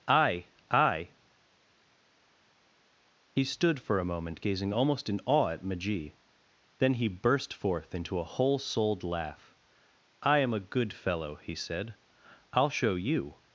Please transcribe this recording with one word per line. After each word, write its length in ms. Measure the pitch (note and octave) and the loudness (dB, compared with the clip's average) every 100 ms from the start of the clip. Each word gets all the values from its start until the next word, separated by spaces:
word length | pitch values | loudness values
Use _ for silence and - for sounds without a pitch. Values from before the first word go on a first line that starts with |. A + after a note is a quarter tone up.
| - | 4
I 380 | C#3+ C#3+ F2+ - _ _ | 4 4 0 -8 _ _
I" 380 | B2+ D3 D#2+ F2 _ _ _ _ _ _ _ _ _ _ _ _ _ _ _ _ _ _ _ _ _ _ | 4 4 2 -6 _ _ _ _ _ _ _ _ _ _ _ _ _ _ _ _ _ _ _ _ _ _
He 80 | - | -2
stood 380 | C3+ - F3 C#3+ | -2 2 2 2
for 180 | - G2 | 0 0
a 60 | |
moment 400 | F2+ E2+ E2 E2 | 2 -2 -4 -4
gazing 320 | G#2 F#2+ G2 | -2 0 0
almost 340 | G#2 C#3+ C#3 - | 2 2 0 -2
in 100 | G2+ | -4
awe 260 | - D3 G2 | 2 2 2
at 120 | E2 | -2
Magee. 520 | F#2+ F#2 F#2+ G2 D2 _ _ _ _ _ _ _ | -4 -4 -2 -4 -6 _ _ _ _ _ _ _
Then 160 | C3+ | 2
he 120 | B2 A2+ | 2 0
burst 460 | F2+ A#2+ C3+ - | 0 2 2 -2
forth 420 | - G2+ E2+ - | -4 -2 -2 -4
into 240 | F2 E2 F2+ | -8 -4 -4
a 80 | E2 | -4
whole 320 | - C3 C#3 | 0 0 0
souled 460 | - - G#2+ G2 | -2 -2 0 -2
laugh. 500 | F2 E2+ D#2 D2 - _ _ _ _ _ _ _ | -4 -4 -6 -10 -20 _ _ _ _ _ _ _
"I 180 | C#3 D3 | 2 2
am 140 | B2+ | 2
a 140 | A2 F#2+ | -2 -2
good 260 | C3 A2+ | -2 -2
fellow," 440 | - G2 E2+ D2+ D2 | -2 -2 -2 -4 -8
he 180 | - | -10
said. 400 | E2 - F2 A2 - _ _ - - _ | -8 -6 -6 -6 -12 _ _ -20 -20 _
"I'll 160 | B2+ C#3+ | 0 0
show 280 | - A#2 F#2 | 2 0 0
you." 400 | G#2 D#3 D2 - _ | 0 -2 -4 -12 _